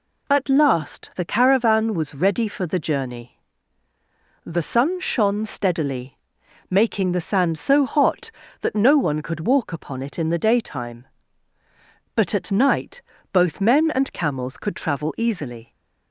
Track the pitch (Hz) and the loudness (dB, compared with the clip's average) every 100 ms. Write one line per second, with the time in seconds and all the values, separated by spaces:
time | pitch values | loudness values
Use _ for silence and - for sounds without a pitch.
0 | _ _ _ 285 - 269 294 170 147 - | _ _ _ 0 4 4 4 2 -2 -12
1 | - - 170 226 254 269 226 220 226 185 | -12 -8 -4 2 4 4 2 2 0 -2
2 | 151 139 185 202 220 - 170 180 - 143 | -2 0 0 0 -4 -4 -4 -2 0 -2
3 | 127 123 117 _ _ _ _ _ _ _ | -2 -8 -12 _ _ _ _ _ _ _
4 | _ _ _ _ - 165 - 240 294 370 | _ _ _ _ -4 -4 0 2 2 -2
5 | - - 202 208 214 - 190 175 143 127 | -4 0 0 0 -4 -2 0 0 -2 -4
6 | 127 _ _ _ _ _ _ 185 226 - | -8 _ _ _ _ _ _ 2 2 0
7 | 185 175 - 196 175 160 - 294 269 302 | 0 0 0 0 0 -2 2 2 4 2
8 | 226 - - - - _ 208 214 220 294 | 2 0 -14 -16 -20 _ -4 2 4 4
9 | 180 151 - 156 170 277 - 165 - 131 | 2 -2 -4 -4 0 0 0 -10 -8 -8
10 | 139 - 160 165 214 240 - 135 120 117 | -6 -2 -2 2 2 0 -2 -6 -6 -10
11 | 131 _ _ _ _ _ _ _ _ _ | -18 _ _ _ _ _ _ _ _ _
12 | _ - 202 202 - 196 262 143 - - | _ -2 0 -2 0 2 2 0 -4 -16
13 | _ _ _ 185 180 - 196 285 320 269 | _ _ _ 2 2 2 2 4 2 0
14 | 269 - 160 135 127 - 208 180 170 139 | -2 -2 -4 -2 -6 -4 -6 -4 -4 -2
15 | 147 - 233 196 127 120 113 _ _ _ | -2 -2 -2 -2 -6 -10 -14 _ _ _
16 | _ | _